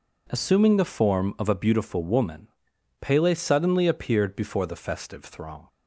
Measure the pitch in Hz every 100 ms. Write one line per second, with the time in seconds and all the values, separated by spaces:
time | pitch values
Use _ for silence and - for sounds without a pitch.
0 | _ _ _ - - 196 214 202 180 -
1 | 107 95 98 - 104 95 107 113 104 92
2 | 82 123 98 78 - _ _ _ _ _
3 | - 143 170 170 - 147 175 180 175 165
4 | - 110 98 95 107 104 87 - - 82
5 | - 73 - - 80 78 82 _